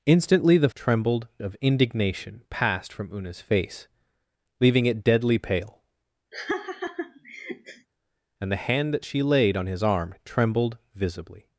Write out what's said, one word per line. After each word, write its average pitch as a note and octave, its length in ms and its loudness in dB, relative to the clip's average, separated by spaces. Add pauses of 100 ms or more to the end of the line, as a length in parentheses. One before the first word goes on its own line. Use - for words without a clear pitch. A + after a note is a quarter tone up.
Instantly E3+ 500 6
the C#3+ 160 4
trembled A#2 540 0 (120)
of G2+ 200 -8
indignation A#2 880 0
passed G#2+ 440 -4
from G2+ 200 -10
Una's F#2+ 300 -12
face, - 460 -2 (720)
leaving B2 260 4
it A2+ 160 -2
deadly A#2 380 2
pale, - 420 -6 (2500)
and G2 120 -4
the G2 120 -6
hand D3 300 -2
that D3+ 100 -6
she C#3 200 -4
laid C3 320 2
on F#2 100 -4
his F#2 160 -6
arm F2+ 320 0 (100)
trembled A#2 540 0 (160)
visibly. F#2 540 -8 (100)